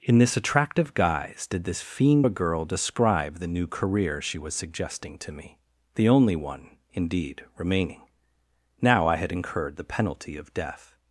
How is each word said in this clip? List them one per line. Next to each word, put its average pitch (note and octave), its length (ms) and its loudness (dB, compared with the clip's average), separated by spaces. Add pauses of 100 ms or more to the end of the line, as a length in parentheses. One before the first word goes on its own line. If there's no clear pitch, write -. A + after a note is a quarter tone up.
"In A#2+ 140 6
this A#2+ 180 6
attractive D3 600 0
guise D#2+ 500 0
did F2+ 200 -4
this F2+ 180 -6
fiend C#3+ 440 4
a B2 40 4
girl E2 360 -2
describe E2+ 720 0
the F2 100 -6
new F2 220 -2
career F#2+ 520 -2
she - 160 -8
was D#2 160 -10
suggesting D2+ 640 -10
to - 120 -12
me, D2 280 -16 (360)
the A2 140 4
only B2 260 6
one, C#2 360 -8 (200)
indeed, E2+ 540 -4 (120)
remaining, F2+ 520 -2 (720)
now A#2 260 4
I E2 80 4
had F2 160 -4
incurred D#2+ 460 -6
the D#2 80 -12
penalty D#2+ 500 -4
of D2 180 -14
death. - 440 -10 (140)